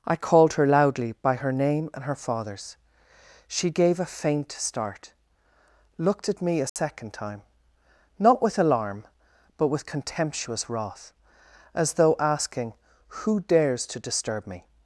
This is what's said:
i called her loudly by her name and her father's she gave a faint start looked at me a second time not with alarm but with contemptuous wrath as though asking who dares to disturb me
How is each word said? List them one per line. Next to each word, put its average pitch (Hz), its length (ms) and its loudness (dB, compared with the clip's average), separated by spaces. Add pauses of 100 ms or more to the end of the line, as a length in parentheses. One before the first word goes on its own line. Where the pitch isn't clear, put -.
i 165 100 2
called 160 380 6
her 151 120 4
loudly 139 560 4
by 131 140 2
her 135 160 -4
name 147 420 0
and 139 120 -14
her 143 100 -4
father's 110 600 -8 (720)
she - 220 -4
gave 175 300 2
a 180 60 -2
faint 147 460 -4
start - 640 -8 (880)
looked 175 280 0
at 202 140 -2
me 175 180 0
a 135 60 0
second 143 480 -8
time 104 300 -12 (760)
not 240 240 6
with 226 160 0
alarm 110 480 0 (520)
but 156 100 2
with 139 180 -4
contemptuous 147 840 -6
wrath 110 460 -8 (600)
as 160 180 0
though 160 240 6
asking 143 560 -2 (360)
who 214 320 -2
dares 151 440 2
to - 140 -12
disturb 110 480 -6
me 90 180 -14 (200)